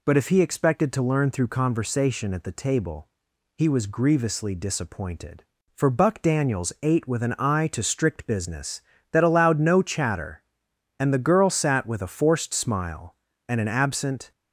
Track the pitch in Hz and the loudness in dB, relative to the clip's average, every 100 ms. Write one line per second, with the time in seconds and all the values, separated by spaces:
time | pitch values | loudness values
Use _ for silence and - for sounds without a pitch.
0 | - 143 - 185 170 - 165 156 147 135 | 2 2 4 2 2 2 0 2 -2 0
1 | 123 135 139 - 123 131 127 113 104 139 | 0 2 0 0 -2 0 -2 -2 -4 0
2 | 139 - 104 92 95 - 135 131 85 78 | 0 0 -4 -4 -8 -8 -2 -2 -2 -10
3 | - _ _ _ _ _ 156 135 104 101 | -14 _ _ _ _ _ 0 0 -2 0
4 | 135 151 113 - 107 92 98 - 87 - | 2 2 0 -4 -6 -4 -4 -6 -8 -8
5 | 95 82 - 82 _ _ _ - 139 120 | -8 -8 -12 -18 _ _ _ -2 0 4
6 | 202 - 170 156 139 98 87 - 151 165 | 2 2 0 2 0 0 -4 -4 0 0
7 | - 120 117 - 139 151 156 - 104 - | 0 -2 -2 -2 0 0 0 -2 -4 0
8 | 160 - - 104 87 78 67 - _ _ | 0 0 -4 -4 -4 -8 -10 -12 _ _
9 | _ 160 165 170 165 156 156 185 185 - | _ 2 4 6 4 4 4 4 2 -2
10 | 127 92 76 - _ _ _ _ _ _ | -2 -2 -6 -14 _ _ _ _ _ _
11 | 139 135 127 180 190 - 151 135 110 110 | 0 2 4 4 4 2 0 0 -2 -6
12 | 92 - 151 165 - - - 101 87 78 | -6 0 2 2 -2 -4 -2 -2 -4 -8
13 | 85 _ _ _ - 120 107 120 139 - | -14 _ _ _ -4 -2 0 0 0 -2
14 | 139 131 - _ _ | -4 -6 -10 _ _